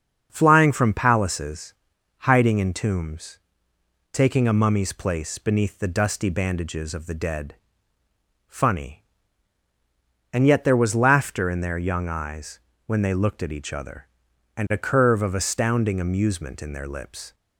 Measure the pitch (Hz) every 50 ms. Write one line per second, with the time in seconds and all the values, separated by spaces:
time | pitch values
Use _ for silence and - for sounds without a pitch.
0 | _ _ _ _ _ _ _ - 165 156 156 160 156 151 131 - 135 110 98 -
1 | - 123 120 110 101 90 - - 76 73 76 - - - _ _ _ _ _ _
2 | _ _ _ _ - - 131 127 120 117 107 104 98 92 90 - - 107 95 90
3 | 82 78 78 80 - - - _ _ _ _ _ _ _ _ _ _ _ _ _
4 | _ _ - - 135 127 - 135 123 117 110 107 110 107 107 101 95 - - -
5 | - 98 87 80 76 - - - _ 110 104 104 104 98 - _ 104 95 87 107
6 | 104 101 - - - 98 82 98 92 92 90 87 85 78 - 80 78 78 85 82
7 | 78 82 85 80 87 82 80 76 73 71 - _ _ _ _ _ _ _ _ _
8 | _ _ _ _ _ _ _ _ _ _ - - 139 123 101 80 69 64 76 _
9 | _ _ _ _ _ _ _ _ _ _ _ _ _ _ _ _ _ _ _ _
10 | _ _ _ _ _ _ - 123 131 143 143 - - 143 131 120 120 107 104 113
11 | 120 131 139 143 - - _ - 92 90 90 87 87 87 85 87 90 92 90 87
12 | 87 85 82 80 76 76 76 78 76 - - _ _ _ _ _ _ - 110 107
13 | 101 95 92 92 101 104 - - 92 73 78 73 69 - 76 71 67 - - -
14 | - _ _ _ _ _ _ _ _ _ _ - 107 - 107 101 - - - 135
15 | 127 123 117 101 104 98 90 95 - - - - 113 117 117 120 113 104 98 92
16 | 87 90 92 95 104 107 95 82 76 67 60 - 78 73 71 69 69 71 71 69
17 | 57 _ - - - - _ _ _ _ _